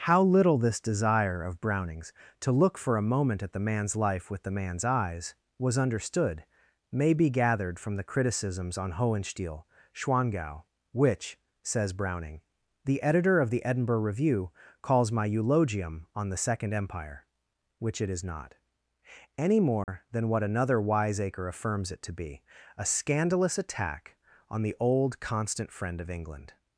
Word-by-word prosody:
How 175 +3 +7
little 185 -4 +7
this 115 -3 +2
desire 105 -5 +1
of 90 0 -8
Browning's, 90 -7 -3 0.3
to 135 - +1
look 180 +9 +5
for 120 -3 +1
a 105 0 0
moment 125 -5 +1
at 100 - -7
the 95 - -5
man's 105 0 -1
life 100 -4 -1
with 100 -2 -8
the 95 - -5
man's 95 -3 -4
eyes, 105 -9 -1 0.2
was 130 -1 +1
understood, 110 - 0 0.5
may 145 +6 +4
be 165 0 +5
gathered 115 -9 +1
from 105 +1 -6
the 100 - -5
criticisms 100 -9 -2
on 95 0 -4
Hohenstiel 95 -8 -3 0.3
Schwangau, 100 - -1 0.3
which, - - +1 0.2
says 100 -3 -1
Browning, 90 -5 -6 0.5
"the 135 0 +1
Editor 175 +3 +5
of 125 - 0
the 120 0 0
Edinburgh 120 -2 +1
Review 105 - 0 0.3
calls 125 -4 +3
my 110 -2 +1
eulogium 105 - +1
on 105 -2 -3
the 95 - -5
Second 115 0 -1
Empire, 90 -9 -6 0.5
which 115 0 -4
it 105 - -1
is 90 -1 -4
not, 80 -8 -10 0.8
any 195 +9 +4
more 100 - 0
than 115 -1 -1
what 110 -1 +2
another 120 +3 +2
wiseacre 105 -3 0
affirms 100 0 -4
it - - -12
to - - -9
be, 80 -5 -10 0.4
a - - -6
scandalous 175 +5 +2
attack 195 - -5 0.3
on 110 +1 -3
the 105 - -2
old 130 +2 +2
constant 110 -1 -3
friend 90 -3 -7
of 90 - -10
England. 80 -5 -11
105 Hz, 155 wpm, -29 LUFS, 95-125 Hz, 0.8 s, How